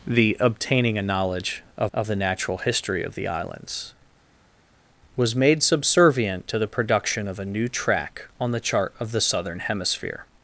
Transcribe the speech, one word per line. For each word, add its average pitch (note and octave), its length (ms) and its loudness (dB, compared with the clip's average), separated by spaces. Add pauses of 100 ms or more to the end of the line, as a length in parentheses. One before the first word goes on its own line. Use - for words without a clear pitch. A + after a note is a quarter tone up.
the A2+ 320 4
obtaining A#2+ 580 2
a G2+ 40 0
knowledge F#2+ 600 -2 (140)
of A2 160 0
of A2 140 -2
the G#2+ 100 0
natural F#2+ 420 0
history - 460 -2
of - 120 -8
the G2 120 -6
islands, - 640 -8 (1300)
was A#2 180 2
made C#3+ 280 4
subservient C3 880 4
to A2+ 100 -2
the G#2+ 80 0
production A2 600 0
of G2 120 -6
a G2 60 -6
new G#2+ 240 -2
track - 520 -2 (180)
on B2 120 0
the A#2 80 0
chart G2+ 400 0
of A2+ 120 -4
the A2 100 0
Southern F2+ 380 -2
Hemisphere. - 640 -4 (200)